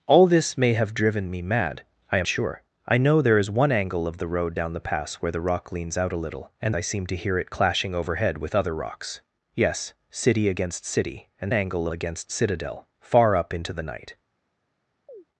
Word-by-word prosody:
"All 170 +6 +10
this 170 -4 +3
may 125 -2 +5
have 110 -1 0
driven 110 -4 +1
me 90 -1 -7
mad; 115 +6 -1 0.3
I - - +4
am - - 0
sure. - - -2 0.2
I 115 - +5
know 150 +5 +6
there 115 -6 +6
is 100 0 +1
one 130 +6 +4
angle 95 -6 0
of 85 0 -6
the 85 - -5
road 85 -1 -2
down 85 0 -3
the 85 - -7
pass - - -4
where 85 - -3
the 85 0 -4
rock 90 0 -2
leans 85 -2 -5
out 90 +1 0
a 85 - -3
little, 80 -2 -9
and - - 0
I - - -1
seem 100 -3 -3
to 95 - -3
hear 90 +1 -1
it - - -4
clashing 95 -2 +1
overhead 85 -2 -1
with - - -5
other - - +1
rocks, 80 - -7 0.3
yes, - - 0 0.2
city 110 -4 +2
against 90 -2 -3
city - - -3
and 95 - -2
angle 90 -4 0
against 85 0 -6
citadel, - - -3
far 115 -4 +5
up 85 - -1
into 90 +1 -6
the 85 - -6
night. 475 - -11
95 Hz, 205 wpm, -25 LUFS, 85-110 Hz, 0.3 s, All